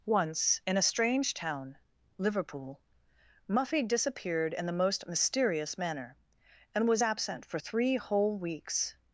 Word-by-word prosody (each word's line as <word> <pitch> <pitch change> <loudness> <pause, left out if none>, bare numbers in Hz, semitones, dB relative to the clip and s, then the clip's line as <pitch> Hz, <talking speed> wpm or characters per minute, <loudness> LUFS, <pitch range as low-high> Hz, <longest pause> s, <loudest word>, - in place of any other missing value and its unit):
Once, 180 -8 +3
in 190 +1 +1
a - - +3
strange 250 +7 +3
town 140 -4 -6 0.4
Liverpool, 150 -9 -3 0.7
Muffie 265 +5 +1
disappeared 185 - 0
in 175 - -4
the 175 - -2
most 185 +2 +1
mysterious 170 - +1
manner, 145 -8 -5 0.6
and 220 +2 +2
was 230 +1 +4
absent 220 -2 -1
for 165 - -5
three 230 - 0
whole 210 -3 +1
weeks. 170 -5 -3
190 Hz, 130 wpm, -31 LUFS, 160-230 Hz, 0.7 s, was